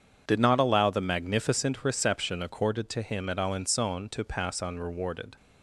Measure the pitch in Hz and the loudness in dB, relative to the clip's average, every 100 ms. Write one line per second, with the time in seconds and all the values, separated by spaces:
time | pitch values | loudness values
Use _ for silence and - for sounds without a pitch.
0 | _ _ - 107 120 127 131 107 104 101 | _ _ 0 4 6 6 6 6 6 4
1 | 92 87 87 110 - 127 139 131 135 - | 0 -2 0 0 2 0 -2 -2 -2 0
2 | 113 98 - 87 87 - 107 110 107 - | 0 0 -2 -4 -6 0 0 0 -6 -6
3 | 104 104 92 90 95 95 92 - 110 90 | -4 -4 -2 -2 -2 -2 -2 0 0 -2
4 | 107 - 107 - 90 - 90 87 87 85 | -6 -8 -6 -4 -4 -4 -6 -6 -6 -4
5 | 90 85 101 - _ _ | -6 -6 -12 -16 _ _